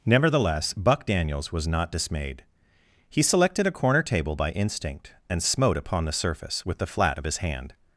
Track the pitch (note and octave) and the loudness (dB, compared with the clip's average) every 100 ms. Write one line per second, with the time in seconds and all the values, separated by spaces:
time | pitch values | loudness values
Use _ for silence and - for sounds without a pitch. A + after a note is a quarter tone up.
0 | A2 B2 D#3+ D3+ F#2+ D#2 - - G2 C#3+ | 6 6 6 4 2 0 -4 0 2 2
1 | - F#2+ D#2+ D2 C#2+ E2 D#2 E2 E2 E2 | 2 0 0 -2 -4 -4 0 0 -2 -4
2 | - D#2 C#2 C2 _ _ _ _ _ _ | -4 -6 -6 -10 _ _ _ _ _ _
3 | _ - D3 F3+ F3+ - G3 - C3 C#3+ | _ 0 2 4 2 2 -2 0 2 2
4 | D#3+ F#2 D2 D2+ D2+ - G#2 - D#2 C#2+ | 2 -2 -2 -2 -2 0 -2 -2 -8 -10
5 | - - - F2 - - F#2+ F#2 - F2+ | -16 -20 -6 -4 -2 2 2 2 -2 -2
6 | D#2+ - F#2 D#2+ D2+ - F2+ E2 F#2+ - | -2 -2 -2 -4 -8 -8 -6 -6 -4 2
7 | F2+ - D#2 - F2 C2+ C2 - _ | 0 0 -6 -4 -4 -4 -10 -18 _